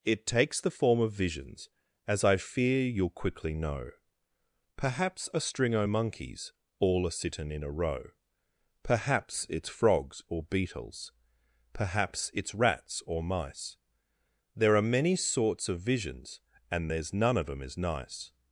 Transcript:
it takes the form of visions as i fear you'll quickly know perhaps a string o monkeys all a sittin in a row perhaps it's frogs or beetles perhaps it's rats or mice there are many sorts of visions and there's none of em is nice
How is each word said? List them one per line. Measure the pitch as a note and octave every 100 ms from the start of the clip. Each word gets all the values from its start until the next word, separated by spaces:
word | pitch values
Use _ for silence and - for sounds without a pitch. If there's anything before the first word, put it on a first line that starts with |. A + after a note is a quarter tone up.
it | - A2
takes | - A#2 D3 -
the | F#3
form | - C3 A#2
of | A2
visions | G2+ F2+ D2 B1 - - _ _ _ -
as | G#2
i | G#2 G2
fear | - - B2 C3
you'll | B2+ A2 F2+
quickly | - F#2+ - E2
know | D#2 D#2 C#2 B1 - _ _ _ _ _ _ _
perhaps | - C3+ B2+ F#3 - -
a | D#3+
string | - - B2
o | A2
monkeys | G#2 G#2+ A2+ - B1+ - - _ _ _
all | F#2+ F#2 F2+
a |
sittin | - E2+ - D2+
in | D2+
a | C#2+
row | D2+ E2 C2 - _ _ _ _ _ _ _
perhaps | - A#2 C#3+ B2 - - -
it's | E2 -
frogs | - A2+ E2+ C#2 - -
or | E2+
beetles | D#2 F#2+ F2+ - A1+ - - _ _ _ _ _ _
perhaps | - G2+ G#2 F#2+ - -
it's | - -
rats | G2 A#2+ D#2+ _ - -
or | E2
mice | E2 F#2 C#2 - - - _ _ _ _ _ _ _ -
there | A2
are | G#2+ A2 B2
many | E3 F#3
sorts | - - A2 F2 -
of | F2
visions | G#2 B2+ D#2+ B1+ - - _ _ _
and | E2+ E2
there's | D#2+ D#2
none | G2 A#2 A#2
of | D2
em | C#2
is | C2 -
nice | F2 D2 B1 - - _ _